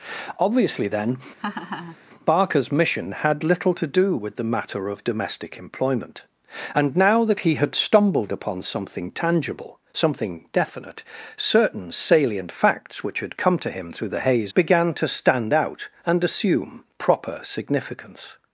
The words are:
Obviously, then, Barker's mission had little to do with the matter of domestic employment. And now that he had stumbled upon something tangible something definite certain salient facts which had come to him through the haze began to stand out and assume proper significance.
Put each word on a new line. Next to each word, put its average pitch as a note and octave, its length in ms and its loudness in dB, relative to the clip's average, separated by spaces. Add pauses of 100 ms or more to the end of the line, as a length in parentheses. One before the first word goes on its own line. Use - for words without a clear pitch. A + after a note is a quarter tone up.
(380)
Obviously, G3 480 2
then, G#2+ 320 0 (1080)
Barker's D#3+ 460 2
mission C#3 400 0
had D3+ 320 0
little F3 300 2
to D#3+ 140 -2
do F#3 280 2
with G#2+ 200 -6
the A#2 80 -4
matter G#2+ 440 -2
of G2+ 160 -6
domestic G#2+ 540 -4
employment. F#2 680 -4 (500)
And C#3+ 220 2
now G#3 280 6
that G#3+ 160 2
he E3 160 2
had C#3+ 180 0
stumbled F3 580 4
upon F#2 300 -4
something F#2 500 -6
tangible E3 680 -2 (140)
something A2 600 -2
definite - 500 -4 (360)
certain A2 520 2
salient G#2+ 640 2
facts - 500 0
which - 180 -6
had - 180 -8
come F3+ 200 2
to - 120 -4
him F2+ 240 -10
through G#2 160 -6
the F2+ 100 -4
haze A#2 340 0
began E3+ 380 4
to D3+ 160 -2
stand A#2+ 440 0
out C#3 360 0 (160)
and E3+ 180 2
assume E3 640 0 (120)
proper - 460 0
significance. - 960 -6 (180)